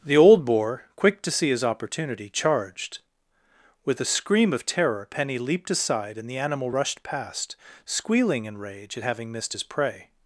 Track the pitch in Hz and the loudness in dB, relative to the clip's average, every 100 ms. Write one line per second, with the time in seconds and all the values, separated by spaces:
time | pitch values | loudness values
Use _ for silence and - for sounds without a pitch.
0 | 151 147 175 214 123 110 110 127 - - | 4 8 10 10 6 2 2 -4 -12 2
1 | 202 202 - - 151 123 123 113 107 - | 2 2 -6 -2 0 0 0 -2 -6 -6
2 | 156 110 104 - 160 139 98 - - - | -6 -8 -8 0 2 2 -2 -12 -14 -14
3 | _ _ _ _ _ _ _ _ - 131 | _ _ _ _ _ _ _ _ -4 -2
4 | 131 - - 214 220 131 - - 160 104 | -2 -2 2 4 4 2 -2 0 0 0
5 | 101 - 139 127 123 180 - 180 - 117 | -8 -6 -4 -4 -2 -4 -2 -4 -2 -2
6 | 104 107 113 131 143 143 127 131 139 - | -4 -10 -8 -6 -4 -4 -2 -2 -2 -6
7 | - 143 120 - - - - - - - | -8 -8 -8 -10 -12 -14 -20 -20 -8 -8
8 | - 233 240 131 107 104 101 98 104 123 | 0 2 2 0 -4 -12 -14 -14 -12 -6
9 | 120 113 113 113 - - - - 139 101 | -4 -4 -6 -8 -8 -8 -8 -2 -2 -4
10 | - _ | -20 _